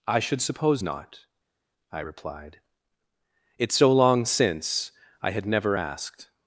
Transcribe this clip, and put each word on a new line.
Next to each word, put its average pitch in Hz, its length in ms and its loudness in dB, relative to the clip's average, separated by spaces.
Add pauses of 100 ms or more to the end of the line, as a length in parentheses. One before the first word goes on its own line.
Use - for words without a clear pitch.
"I 113 120 2
should 131 220 -2
suppose 147 420 0
not," 71 440 -10 (640)
I 80 100 -8
replied. 76 640 -12 (960)
"It's 117 180 -2
so 135 160 6
long 127 340 6
since, - 680 -2 (300)
I 95 100 -2
had 101 140 -6
never 104 300 0
asked." - 560 -8 (160)